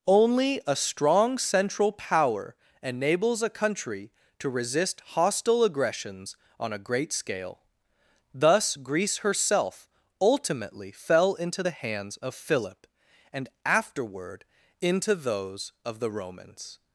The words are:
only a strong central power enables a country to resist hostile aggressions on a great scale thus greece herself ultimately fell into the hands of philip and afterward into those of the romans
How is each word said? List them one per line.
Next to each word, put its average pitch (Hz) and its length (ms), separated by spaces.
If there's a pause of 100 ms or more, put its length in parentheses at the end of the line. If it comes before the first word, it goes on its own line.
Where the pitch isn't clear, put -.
only 240 580
a 143 100
strong 202 640
central 202 540
power 139 640 (260)
enables 170 640
a 220 80
country 117 600 (280)
to 143 100
resist 127 520
hostile 202 640
aggressions 113 760 (220)
on 113 140
a 104 60
great 123 340
scale - 480 (720)
thus 160 440
greece 147 420
herself 190 680 (320)
ultimately 110 720
fell 180 420
into 175 300
the 175 80
hands 104 480
of 131 160
philip 110 520 (460)
and 135 160 (160)
afterward 104 800 (380)
into 190 340
those 101 560 (140)
of 113 140
the 113 100
romans 92 680 (160)